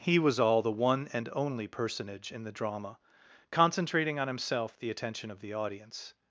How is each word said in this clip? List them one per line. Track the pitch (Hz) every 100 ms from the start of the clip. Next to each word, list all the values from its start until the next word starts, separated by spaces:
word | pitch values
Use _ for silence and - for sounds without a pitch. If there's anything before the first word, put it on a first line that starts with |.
He | - 175
was | 151 117
all | 110 113
the | 110
one | 107 123 135 147
and | 120 117
only | 143 143 123 104
personage | - 113 - 101 98 -
in | 120
the | 110
drama, | 104 110 104 101 117 _ _ _ - _
concentrating | 165 165 165 170 165 156 147
on | 135
himself | 127 - 127 113
the | _ 117
attention | 107 117 110 110
of | 98
the | 104
audience. | 107 104 101 107 - - _ _